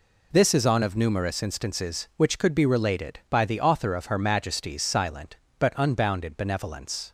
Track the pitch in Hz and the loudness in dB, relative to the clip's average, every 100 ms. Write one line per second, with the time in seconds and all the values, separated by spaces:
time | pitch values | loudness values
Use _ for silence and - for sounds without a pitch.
0 | _ _ _ 175 202 151 120 113 107 104 | _ _ _ 4 6 4 4 4 2 2
1 | 113 98 87 - 107 - 107 - 87 87 | 2 2 0 -2 -6 -4 -6 -4 -6 -6
2 | - - 156 - 185 151 143 123 110 90 | -10 0 0 2 0 2 2 2 0 -2
3 | 78 - _ 117 107 110 151 151 107 87 | -6 -14 _ 0 2 2 2 2 0 -4
4 | - 101 104 104 92 - - 71 - - | -2 -2 0 0 -2 -8 -8 -6 -2 -2
5 | 87 73 78 - _ _ 131 - 143 123 | -2 -8 -18 -20 _ _ -2 0 -2 0
6 | 107 92 82 73 98 95 92 73 - - | 0 -2 -6 -6 -4 -4 -6 -12 -10 -10
7 | - | -10